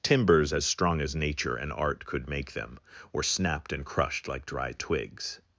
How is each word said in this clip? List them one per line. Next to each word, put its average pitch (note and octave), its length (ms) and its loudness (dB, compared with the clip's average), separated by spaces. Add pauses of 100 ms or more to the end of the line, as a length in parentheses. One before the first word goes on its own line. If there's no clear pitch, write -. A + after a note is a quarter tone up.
"Timbers F2 480 6
as D2 140 0
strong E2+ 360 2
as C#2+ 140 -2
nature D2 400 -2
and C#2 160 -6
art D2 340 -2
could C2 220 -4
make C#2 260 -6
them, A#1 260 -8 (340)
were D2 100 0
snapped D#2 500 0
and C#2+ 120 -4
crushed - 440 0
like C2+ 180 -6
dry B1+ 320 -4
twigs. - 640 -4 (180)